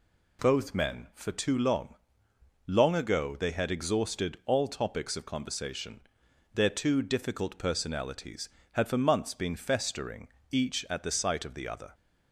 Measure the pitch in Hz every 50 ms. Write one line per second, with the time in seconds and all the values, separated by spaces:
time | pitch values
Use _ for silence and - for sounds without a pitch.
0 | _ _ _ _ _ _ _ - - 127 139 139 131 - - 92 78 65 62 60
1 | 60 - _ - - 107 98 - - 147 135 123 123 127 117 76 - - - _
2 | _ _ _ _ _ _ _ _ - - _ _ _ - 92 107 127 160 175 170
3 | 135 107 98 82 71 71 71 69 92 87 80 87 90 78 92 82 80 85 107 110
4 | 113 - - - 95 87 - - _ - 123 135 143 127 - - 117 101 - 82
5 | 73 - - 80 76 - - 76 71 - - - 76 67 67 - - - 55 -
6 | - - _ _ _ _ _ _ _ _ - 110 107 101 - - - 147 143 139
7 | 117 - 131 123 - 131 - - 98 90 - - - 90 82 - - 82 78 71
8 | 64 65 67 - - 60 55 - - - _ - - _ _ 120 113 - 127 123
9 | 131 151 151 98 - - - - 92 87 85 - - - 135 117 - - - 76
10 | 67 60 53 - - - _ _ _ _ - 131 131 127 - - - - 90 85
11 | - 85 - - - 95 85 76 - 73 64 69 64 58 57 57 53 50 - _
12 | _ _ _ _ _ _